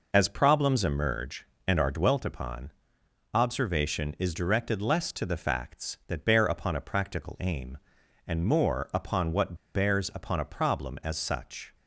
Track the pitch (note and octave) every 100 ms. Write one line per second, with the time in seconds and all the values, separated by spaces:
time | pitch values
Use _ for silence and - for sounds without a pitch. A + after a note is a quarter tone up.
0 | _ G2+ F#2+ - C#3+ D3+ C#3 B2+ F#2 C#2+
1 | D2 A1+ B1+ - - _ - F2 C#2 D2
2 | F#2 C3+ E2+ - B1 A#1+ C2+ _ _ _
3 | _ _ _ A2+ B2 - A2+ E2 D2+ -
4 | D2 C#2+ F2+ E2+ F2+ A2 - G#2 G#2+ E3
5 | - - F#2 E2 - B1+ B1 - - -
6 | - E2 - A2+ F#2+ E2+ G2 D2+ - G2
7 | F#2+ E2 - - F#2 D2+ B1+ C#2 _ _
8 | _ _ - E2 F2+ D#3+ A2 C2 - F#2
9 | - G2 E2 E2+ G2 E2+ _ F#2+ G2+ G2
10 | F#2 - - E2+ D2+ - D#3 F2+ C2+ B1+
11 | D#2+ D2+ - C2 - - - _